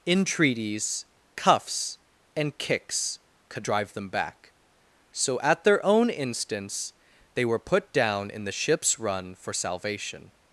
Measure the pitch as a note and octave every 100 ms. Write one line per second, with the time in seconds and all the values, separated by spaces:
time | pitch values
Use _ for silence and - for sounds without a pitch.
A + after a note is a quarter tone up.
0 | - F#3 G3 - D3 A#2 G#2+ G#2 - -
1 | - _ _ - G3 C3+ - - - -
2 | _ _ _ - D3+ - - B2 - -
3 | - - _ _ _ - A2 G#2 G2+ -
4 | G2 G2+ D#2+ - - _ _ _ _ _
5 | _ - - B2 C#3+ E3 G#3+ G3+ F3+ G#3+
6 | A#3 - C3 A#2 - G#2 G2 - - _
7 | _ _ _ - A#2+ A2+ - F#3 - C#3+
8 | A2+ G2+ G2+ G#2+ G2+ - - E3+ - -
9 | A2 F#2+ F#2 F#2 - G2 F#2+ F2+ G#2 G#2
10 | - D#2 - _ _